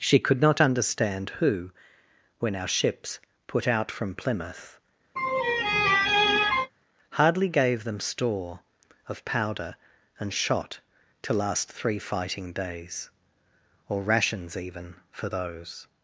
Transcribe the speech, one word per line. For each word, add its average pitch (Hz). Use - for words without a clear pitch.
She -
could 127
not 151
understand 110
who, 95
when 107
our 92
ships -
Put 120
out 110
from 98
Plymouth, 90
hardly 170
gave 127
them 104
store 95
Of -
powder 107
and 101
shot -
to -
last 101
three 107
fighting 92
days, 87
Or 101
rations 101
even 90
for -
those. 87